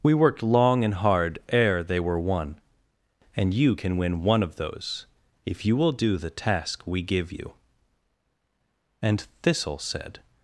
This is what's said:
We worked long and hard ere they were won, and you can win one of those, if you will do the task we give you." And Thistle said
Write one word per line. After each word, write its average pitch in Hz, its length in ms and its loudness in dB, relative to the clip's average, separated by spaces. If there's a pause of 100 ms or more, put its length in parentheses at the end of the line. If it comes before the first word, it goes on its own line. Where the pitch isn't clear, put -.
We 151 120 4
worked 151 260 2
long 120 420 4
and 104 120 0
hard 90 440 2 (100)
ere 104 340 2
they 90 160 -2
were 85 200 -2
won, 85 400 -4 (760)
and 95 180 0
you 123 220 2
can 92 240 -2
win 87 260 -2
one 110 180 4
of 82 140 -6
those, - 500 -10 (380)
if - 220 -8
you 110 100 4
will 156 160 2
do 113 240 0
the 82 140 -6
task - 560 -4
we 90 160 -2
give 87 320 -2
you." - 220 -14 (1500)
And 104 180 2 (220)
Thistle 85 360 -2
said - 440 -10 (220)